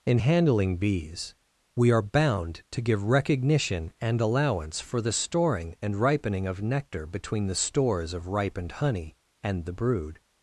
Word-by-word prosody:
In 120 - +4
handling 120 - +4
bees 90 -4 -3 0.4
we 120 0 +6
are 115 0 +2
bound 100 - +2
to 135 - -4
give 115 -4 +1
recognition 130 - +2
and 115 0 0
allowance 110 - +1
for 120 - -3
the 115 +1 -1
storing 110 - 0
and 105 -1 -3
ripening 110 -6 +1
of 95 +2 -5
nectar 135 - -3
between 100 +4 -4
the 95 - -4
stores 90 - +1
of 90 0 -8
ripened 95 -3 -4
honey 90 - -2 0.3
and 95 -5 -3
the 90 - -7
brood. 90 -7 -2
105 Hz, 155 wpm, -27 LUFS, 90-130 Hz, 0.4 s, we